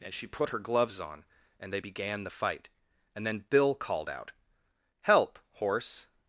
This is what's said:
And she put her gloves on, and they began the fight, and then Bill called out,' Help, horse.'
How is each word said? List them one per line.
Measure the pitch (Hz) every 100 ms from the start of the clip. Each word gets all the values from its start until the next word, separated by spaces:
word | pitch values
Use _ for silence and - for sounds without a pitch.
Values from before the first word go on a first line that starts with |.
And | 98
she | - 113
put | - 147
her | 113
gloves | 107 120 117 98
on, | 78 76 - _ _ _
and | 98
they | 98
began | 101 95 101 104
the | 95
fight, | - 104 76 - _ _ _ _
and | 104 110
then | 110 -
Bill | 139 139
called | 135 - 82 78
out,' | 65 - - _ _ _ _ _ _
Help, | - 196 104 - _
horse.' | - 101 110 - - - _